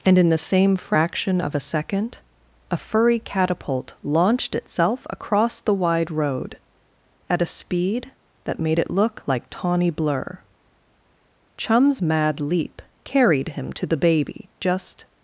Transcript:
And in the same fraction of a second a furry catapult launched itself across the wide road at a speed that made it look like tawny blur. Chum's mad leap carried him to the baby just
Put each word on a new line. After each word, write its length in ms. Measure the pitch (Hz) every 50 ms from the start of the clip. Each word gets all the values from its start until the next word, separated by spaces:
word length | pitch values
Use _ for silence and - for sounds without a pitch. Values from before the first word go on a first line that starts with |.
| _
And 120 | 196 185
in 120 | 180 175 170
the 80 | 160
same 400 | 160 - - 190 185 190 196 190
fraction 600 | 185 - - - 156 160 175 - - - 196 185 180
of 140 | - 160 -
a 60 | 147
second 580 | - - - 151 156 - - 196 214 240 - - _ _ _ _ _ _ _ _ _ _
a 60 | 180
furry 420 | - - - - 220 226 240 240 226
catapult 760 | - - - 196 185 - 180 - - - 175 170 160 - - _
launched 520 | - 147 147 160 175 196 240 254 - - -
itself 520 | - _ - - - 170 190 240 254 - -
across 500 | - - - - 208 202 226 233 - -
the 140 | _ - 202
wide 360 | 190 180 170 165 165 165 165
road 480 | 156 156 151 143 131 131 - - - - _ _ _ _ _ _ _ _ _ _ _ _ _ _
at 140 | 180 165
a 40 | 175
speed 680 | - - - - _ 180 175 175 190 214 247 - 262 _ _ _ _ _ _ _
that 160 | - - -
made 180 | 165 160 160 165
it 120 | - -
look 320 | - 190 208 226 - - -
like 180 | - 135 120 - _
tawny 400 | - - - 175 175 175 175 175
blur. 500 | 151 - 160 151 143 131 - - - - _ _ _ _ _ _ _ _ _ _ _ _ _ _ _ _ _ _ _ _ _ _ _ -
Chum's 420 | - - 226 240 269 285 277 -
mad 400 | 190 156 160 156 151 151 151 151
leap 400 | 147 147 175 175 - - _ - - _ _ _ _
carried 460 | - - 277 254 202 156 131 135 147
him 220 | 147 139 127 139
to 140 | - - -
the 100 | 156 165
baby 540 | 139 175 170 165 156 143 - - - - _ _ _
just 460 | - 185 180 185 - - - - - _ _ _